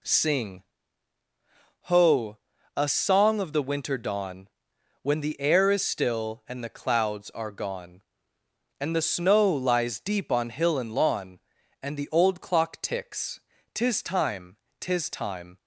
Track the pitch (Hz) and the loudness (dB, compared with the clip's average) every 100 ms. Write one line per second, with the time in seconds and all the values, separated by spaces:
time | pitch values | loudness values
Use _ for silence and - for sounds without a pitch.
0 | - - 156 143 107 92 _ _ _ _ | -2 0 0 0 -2 -10 _ _ _ _
1 | _ _ _ _ _ _ _ _ - 175 | _ _ _ _ _ _ _ _ 2 6
2 | 170 139 110 110 _ _ _ - 143 - | 6 4 0 -10 _ _ _ -2 -2 0
3 | - 190 214 220 175 147 131 143 139 131 | 2 4 4 2 0 -2 0 -4 -2 -4
4 | 110 101 95 92 98 _ _ _ _ _ | -2 -2 -4 -8 -16 _ _ _ _ _
5 | 135 151 147 - 143 175 196 202 - - | -2 0 -2 -2 2 4 4 0 -2 0
6 | 127 113 110 113 - 127 117 - - 117 | 0 0 -4 -8 -10 -8 -8 -6 0 2
7 | 110 104 - - 110 104 101 95 87 90 | 2 -2 -8 -8 -8 -4 -6 -6 -10 -20
8 | _ _ _ _ _ _ _ _ 151 165 | _ _ _ _ _ _ _ _ -2 -2
9 | - - 175 214 208 147 127 120 120 113 | -2 0 4 4 4 2 2 2 0 -4
10 | - 208 - 123 117 110 170 147 113 113 | -4 -4 0 -2 -2 -2 0 0 -2 2
11 | 156 113 95 92 _ _ _ _ 139 143 | 2 2 -4 -16 _ _ _ _ -8 -6
12 | 143 160 190 175 - 170 165 - - 110 | 0 4 4 2 0 0 0 -4 -4 -4
13 | - - - - _ _ _ - 247 214 | -6 -10 -10 -12 _ _ _ -2 -2 -2
14 | - 180 143 98 90 - _ _ - 180 | -2 0 0 -4 -10 -20 _ _ -4 -2
15 | - - 110 92 87 90 | -4 -6 -6 -6 -10 -18